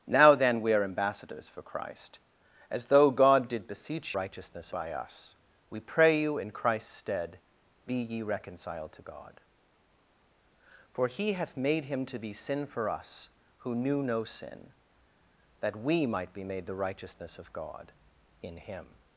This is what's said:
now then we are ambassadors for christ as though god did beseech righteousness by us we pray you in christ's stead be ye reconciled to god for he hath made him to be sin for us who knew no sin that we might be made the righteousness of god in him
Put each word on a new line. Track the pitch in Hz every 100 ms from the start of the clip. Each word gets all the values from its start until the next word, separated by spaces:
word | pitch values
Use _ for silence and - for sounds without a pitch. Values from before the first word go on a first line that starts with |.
| -
now | 131 151
then | 139 131 117
we | 110
are | 107
ambassadors | 98 95 101 - 78 - -
for | -
christ | - - - - - - _ _ _ _ -
as | -
though | - 143 147
god | 127 135 135 123
did | 120 -
beseech | 98 - 156 - 98
righteousness | 95 - - 87 -
by | 90 82
us | 71 58 - - - _ _ _
we | 110
pray | - - 160 156
you | 151 147
in | 101
christ's | - 120 110 -
stead | - - 95 85 - _ _ _ _ -
be | 127
ye | 117 113
reconciled | 107 101 - 87 - 82 78
to | -
god | - 71 - - _ _ _ _ _ _ _ _ _ _ _ _ _ - _
for | - 127
he | - 208
hath | 185 160 -
made | 135 160 139
him | 135 131
to | 117
be | 110
sin | 101 - 139 143
for | - 107
us | 78 - - - _ _ _
who | 127
knew | 120 131 143
no | 135 113
sin | 110 - 62 - - _ _ _ _ _ _ _ _ _
that | 107 107
we | 127 170 135
might | 98 90
be | 101
made | 95 95 90
the | 95
righteousness | 95 95 92 - 87 -
of | 85
god | 87 76 - - _ _ _ _ _
in | 98 85
him | - 92 76 - _